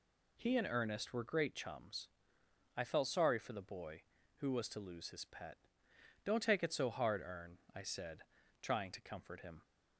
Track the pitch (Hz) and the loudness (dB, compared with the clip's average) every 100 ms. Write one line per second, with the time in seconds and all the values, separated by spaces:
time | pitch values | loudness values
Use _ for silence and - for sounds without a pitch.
0 | _ _ _ - 233 254 202 120 110 104 | _ _ _ -4 2 2 2 2 2 0
1 | - 120 113 160 147 - - 69 62 - | -2 -4 2 2 2 0 -6 -8 -8 -10
2 | - _ _ _ _ _ _ - 123 156 | -10 _ _ _ _ _ _ -6 2 2
3 | 135 190 156 117 - 107 95 95 80 80 | 2 6 6 6 0 -8 -6 -6 -6 -8
4 | _ _ _ _ 139 127 107 110 98 85 | _ _ _ _ 0 0 0 -6 -6 -6
5 | - 87 - - 85 - _ _ _ - | -8 -10 -12 -10 -10 -12 _ _ _ -20
6 | - - - 220 226 202 160 - 127 117 | -20 -8 0 2 4 4 4 2 2 4
7 | 117 101 87 90 85 87 - 98 98 - | 4 4 -2 -8 -10 -16 -12 -8 -6 -6
8 | 85 80 - _ _ _ - 117 95 - | -6 -8 -16 _ _ _ 0 0 0 -10
9 | - 98 - 90 87 80 _ _ _ | -10 -10 -8 -10 -10 -12 _ _ _